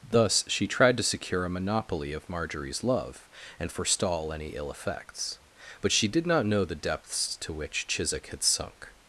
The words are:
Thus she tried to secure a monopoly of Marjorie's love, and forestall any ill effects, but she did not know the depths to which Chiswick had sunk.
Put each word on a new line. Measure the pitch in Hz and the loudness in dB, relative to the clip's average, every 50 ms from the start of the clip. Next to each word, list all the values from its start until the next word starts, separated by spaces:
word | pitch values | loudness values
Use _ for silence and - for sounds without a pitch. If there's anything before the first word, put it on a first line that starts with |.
| - | -4
Thus | - - 117 113 98 - - - | 4 6 6 6 6 4 2 2
she | - - - 101 | 2 0 0 0
tried | 95 - - 135 123 127 | 0 4 6 6 6 6
to | 113 101 | 4 2
secure | - - 92 - - 92 90 90 | 0 0 -2 -2 -2 0 0 0
a | 90 | 0
monopoly | 90 90 95 98 107 110 - - 95 80 71 71 73 | -2 -2 -2 0 0 -2 0 -2 -4 -2 -2 -4 -4
of | 78 - - | -6 -6 -6
Marjorie's | 90 85 82 78 - 76 71 67 67 - - | -4 -4 -4 -4 -4 -6 -6 -4 -6 -2 2
love, | 120 127 101 60 64 65 - - - - - - - - - | 2 2 2 0 -6 -10 -14 -18 -20 -20 -18 -18 -18 -8 -6
and | - 85 | -6 -6
forestall | - - 87 - - - 107 95 87 82 80 78 78 | -4 -2 0 0 2 2 2 0 0 -2 -2 -4 -4
any | 78 76 78 | -6 -8 -8
ill | - - 73 69 | -6 -6 -6 -6
effects, | 67 - - 101 80 - - - - - - - - - - - - - - - - - | -8 -6 -6 -6 -6 -6 -10 -12 -8 -8 -6 -6 -8 -10 -16 -20 -20 -20 -18 -18 -12 -2
but | - 98 | 0 2
she | - - - | 4 4 4
did | 104 107 165 165 | 4 2 2 2
not | 175 170 156 117 | 4 2 4 4
know | 104 104 101 95 | 4 4 4 2
the | 82 85 | 2 -2
depths | 76 - 85 78 - - - - - - - - | -4 -2 -2 -2 -2 -4 -6 -4 -2 -2 -2 -4
to | - - - 80 | -8 -6 -6 -4
which | 76 76 - - - - | -6 -6 -4 -4 -6 -4
Chiswick | - - - 82 - 78 - - | -2 -2 0 0 0 -2 -4 -6
had | - - - | -8 -6 0
sunk. | - - - - 78 - - - - - - - - | 2 2 2 2 -2 -8 -10 -16 -20 -20 -20 -20 -20